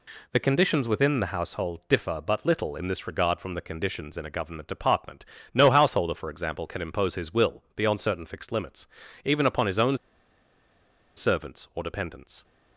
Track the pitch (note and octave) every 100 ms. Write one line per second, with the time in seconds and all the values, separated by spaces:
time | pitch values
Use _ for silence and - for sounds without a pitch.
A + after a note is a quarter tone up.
0 | - - - B2 - C3+ B2+ D#3 A#2 G#2
1 | C#3 C#3+ F#2 F#2 E2+ - F2+ E2+ _ C3
2 | - D#2+ D#2+ G#2+ D#3+ E3+ E2 D2 F#2 F#2
3 | - D#2+ F2 F2 F#2+ F2 - E2 F#2+ -
4 | D2+ E2 D#2 E2 D#2+ D#2+ D2+ F#2+ C3+ G#2+
5 | - C#2+ - - - A#2+ C#3 C#3 D3 G2+
6 | E2+ D#2+ D#2+ D2+ E2 D#2 D#2+ F#2+ E2 G2+
7 | F#2+ F#2 E2 G#2 G#2+ - _ - G#2+ G#2
8 | A2 F2 E2 G2 - A2+ E2 - - -
9 | - - C#3 D3 C#3 - G#2+ F#2+ B2 C3+
10 | _ _ _ _ _ _ _ _ _ _
11 | _ - A#2 E2+ D2 - - - E2 G2+
12 | E2+ C2+ C#2 - _ _ _